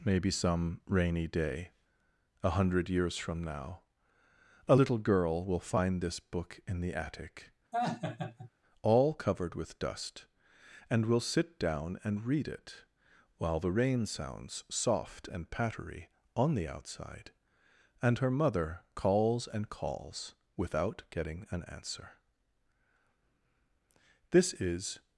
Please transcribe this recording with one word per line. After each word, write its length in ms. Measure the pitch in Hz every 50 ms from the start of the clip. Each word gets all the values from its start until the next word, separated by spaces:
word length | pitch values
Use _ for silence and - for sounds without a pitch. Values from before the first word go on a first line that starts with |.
| -
Maybe 280 | 110 95 92 87 98
some 500 | - - - 90 85 85 85 85 90 - _
rainy 400 | - 98 92 87 87 85 82 82
day, 420 | 80 - 85 78 73 67 78 87 - _ _ _ _ _ _ _ _ _ _ _ _ _ _
a 100 | - 95
hundred 380 | 82 95 95 92 90 90 85 92
years 280 | 92 90 90 85 -
from 260 | - - - 82 85 85
now, 400 | 80 73 71 67 73 90 - _ _ _ _ _ _ _ _ _ _ _ _ _ _ _ _ -
a 80 | -
little 260 | 139 127 139 131 127 110
girl 460 | 107 110 101 95 87 82 82 85 92
will 140 | 98 90 85
find 420 | - - - 90 92 95 92 90
this 200 | 90 85 - -
book 400 | _ _ - 90 85 _ - - _ -
in 100 | 92 87
the 140 | 87 90
attic, 580 | - 80 82 - - - 73 - _ - - - _ _ _ _ - 233 240 180 123 - - 123 - - 123 113 - _ 120 - _ _ _ _ _ _
all 320 | - 110 110 123 135 156
covered 440 | 151 - - 107 92 - 90 82 -
with 240 | 85 80 - - _
dust, 460 | - 64 - - - - _ - - _ _ _ _ _ _ - - - - - - _
and 180 | 120 113 110
will 140 | 110 117 120
sit 380 | 120 - - 160 165 - _ _
down 400 | 90 82 78 73 76 85 92 - -
and 200 | 107 104 104 110
read 220 | 120 143 156 -
it, 380 | - - - _ - - - - _ _ _ _ _ _ - _ _ _ _
while 200 | - 82 82 78
the 140 | 82 90
rain 340 | 87 113 123 135 131 123 110
sounds 560 | - - - 73 67 60 52 60 - - - - _
soft 560 | - - - 123 107 92 - - - - -
and 240 | - - 90 80 _
pattery 600 | - - 117 113 - - - - - - 82 _ _ _ _ _ _
on 180 | 117 123 165 156
the 140 | 104 82 71
outside, 640 | 67 69 - - - - - - - - - - _ _ _ _ _ _ _ _ _ _ _ _ _ _
and 180 | - 120 120 -
her 120 | 135 127
mother 520 | 127 135 160 143 101 87 80 78 85 - _ _ _
calls 540 | - - 98 98 104 110 113 117 120 - -
and 220 | - 107 110 -
calls 680 | - - - 69 67 - - 80 - - - - _ _ _ _ _
without 460 | - 85 82 - 78 85 107 - - - _
getting 340 | - 85 80 80 82 87 107 -
an 140 | 90 85 80
answer. 460 | - 71 - - - - - - - - _ _ _ _ _ _ _ _ _ _ _ _ _ _ _ _ _ _ _ _ _ _ _ _ _ _ _ _ _ _ _ _ _ _ _ _ _ _ _ _ _ _ _
This 240 | - 175 180 - -
is 460 | - 95 87 87 87 101 - - - _ _ _